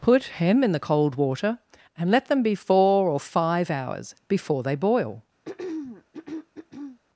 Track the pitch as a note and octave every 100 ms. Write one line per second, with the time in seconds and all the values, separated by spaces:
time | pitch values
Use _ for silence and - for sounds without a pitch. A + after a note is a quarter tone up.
0 | - C4 - - E3+ A#3+ B3 D#3+ - D3+
1 | D3 B2+ C#3 C3+ G#3 A#3+ _ - _ -
2 | E3+ A#3+ - C#4+ A3 G3 - F#3+ G3 G3
3 | F#3 C#3+ - F3 E3 F3 E3+ C#3+ B2+ G2
4 | - - _ G3 - C#3+ B2+ C#3+ F#3+ A#3+
5 | A#2+ G#2 _ _ - - F4 D#4+ C4+ G3
6 | _ D4+ D4 D#4+ - - - C4+ C#4+ A#3+
7 | _